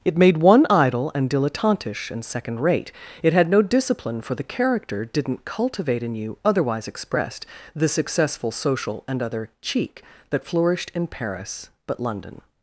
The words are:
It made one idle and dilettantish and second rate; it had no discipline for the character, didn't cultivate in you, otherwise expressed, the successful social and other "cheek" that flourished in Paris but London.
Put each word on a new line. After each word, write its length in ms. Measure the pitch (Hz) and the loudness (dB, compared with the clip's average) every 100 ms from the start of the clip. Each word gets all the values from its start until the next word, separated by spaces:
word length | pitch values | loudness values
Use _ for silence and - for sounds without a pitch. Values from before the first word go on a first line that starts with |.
It 140 | 180 165 | 0 6
made 200 | 185 156 | 6 8
one 300 | 170 233 320 | 8 8 8
idle 400 | 190 131 120 147 | 6 4 2 -2
and 140 | 143 131 | 0 2
dilettantish 840 | 139 143 - 220 208 110 101 - | 2 0 0 0 0 -2 -8 -8
and 140 | 117 | -10
second 360 | 113 120 - 117 | -6 -8 -6 -2
rate; 320 | 156 139 - - - - | 0 0 -2 -16 -20 0
it 100 | 165 | 2
had 160 | 175 165 | 4 4
no 140 | 202 | 4
discipline 580 | 196 254 - 240 - 117 | 4 2 2 -4 -2 -6
for 140 | - | -6
the 80 | 131 | -6
character, 600 | 139 - 254 240 - 101 | -6 -2 0 0 -4 -6
didn't 400 | 113 151 135 127 | -2 -4 -2 -6
cultivate 580 | - - 254 - 143 120 | -6 -4 -4 -2 -2 -2
in 120 | 117 | -2
you, 240 | 110 107 - | -6 -6 -2
otherwise 420 | 208 190 127 113 107 | 0 2 0 -4 -8
expressed, 580 | - - - 117 - - - - | -14 -4 -4 -4 -8 -18 -20 -16
the 140 | 147 156 | -2 0
successful 640 | - 151 - 151 - 117 | 0 -2 0 0 -2 -6
social 520 | - 147 131 - 104 - | -2 -2 -2 -4 -8 -6
and 120 | 131 | -4
other 300 | 117 113 110 _ | -4 -6 -8 _
"cheek" 420 | - 254 147 - - - _ | -6 -4 -4 -8 -20 -20 _
that 140 | 139 | -6
flourished 460 | - 170 170 175 - | -2 0 2 0 -4
in 140 | 175 170 | -6 -6
Paris 600 | - 113 95 104 - - _ - | -6 -6 -6 -10 -14 -16 _ -10
but 120 | - | -4
London. 420 | 120 101 90 - _ _ | -4 -6 -10 -18 _ _